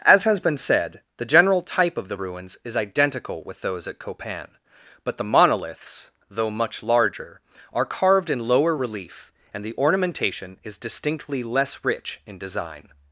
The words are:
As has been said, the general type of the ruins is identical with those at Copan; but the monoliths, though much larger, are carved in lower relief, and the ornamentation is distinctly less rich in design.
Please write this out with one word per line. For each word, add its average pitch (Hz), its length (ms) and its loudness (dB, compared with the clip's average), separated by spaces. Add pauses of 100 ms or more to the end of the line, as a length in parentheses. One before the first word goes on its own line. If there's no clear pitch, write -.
As 190 200 8
has 214 160 2
been 151 180 0
said, 90 440 0 (160)
the 120 80 -4
general 180 360 4
type 175 340 0
of 104 120 -6
the 98 100 -4
ruins 92 480 -8
is 117 140 -4
identical 110 680 -2
with - 180 -12
those 92 260 -4
at 92 120 -10
Copan; 95 520 -10 (520)
but - 140 -4
the 107 80 -4
monoliths, 107 840 2 (200)
though 110 180 -2
much 110 340 -4
larger, 107 580 0 (320)
are 127 120 0
carved 190 440 2
in 131 180 0
lower 147 300 4
relief, 107 560 -8 (220)
and 104 120 -6
the 110 100 -6
ornamentation 139 880 0
is 107 140 -10
distinctly 143 640 -4
less 123 420 -2
rich - 440 -4
in 98 100 -14
design. 87 520 -8 (220)